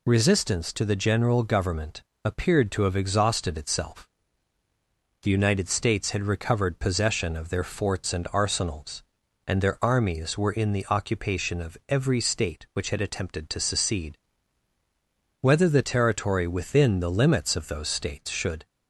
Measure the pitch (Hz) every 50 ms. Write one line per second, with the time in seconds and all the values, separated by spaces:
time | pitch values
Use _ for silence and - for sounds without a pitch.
0 | _ 120 120 113 113 160 208 - - - 104 85 82 - - - 113 101 104 95
1 | - 110 110 113 117 120 120 123 117 107 117 101 90 92 85 78 78 80 - -
2 | _ _ _ _ _ - - - - 180 175 151 120 98 - - 101 95 90 98
3 | 95 98 92 107 104 113 110 - - 92 80 80 76 - - - 85 87 - -
4 | - _ _ _ _ _ _ _ _ _ _ _ _ _ _ _ _ _ _ _
5 | _ _ _ _ - 104 95 98 101 101 104 98 90 - - - - 123 110 95
6 | - - - 104 101 104 101 - - - 123 101 98 90 82 _ - 104 90 98
7 | 104 113 - - - 85 82 80 80 80 - 90 87 - - - 107 98 95 92
8 | - - - 87 87 - - 98 104 101 - - 98 85 71 71 - - - -
9 | _ _ _ _ _ _ _ _ _ - 95 95 95 98 - _ - 117 127 127
10 | 113 95 82 82 82 - - 104 101 104 92 110 110 104 101 98 95 - 107 101
11 | - - 113 - - 110 95 87 - - - 87 85 82 - - _ - 139 139
12 | 131 135 131 120 - - - - 117 87 78 _ - _ _ 101 - - - 95
13 | 101 92 - - 98 90 - 90 80 - - 101 - - 98 92 - - 113 95
14 | 80 73 71 _ _ _ _ _ _ _ _ _ _ _ _ _ _ _ _ _
15 | _ _ _ _ _ _ _ _ - 127 147 156 185 175 147 135 - - - 123
16 | 117 117 104 - - 104 95 92 87 87 87 92 82 - - 139 147 120 98 90
17 | 87 87 90 98 131 165 151 90 - - - 90 80 - 76 76 78 - - -
18 | - 78 73 - _ - - - - 95 80 78 - _ _ _ _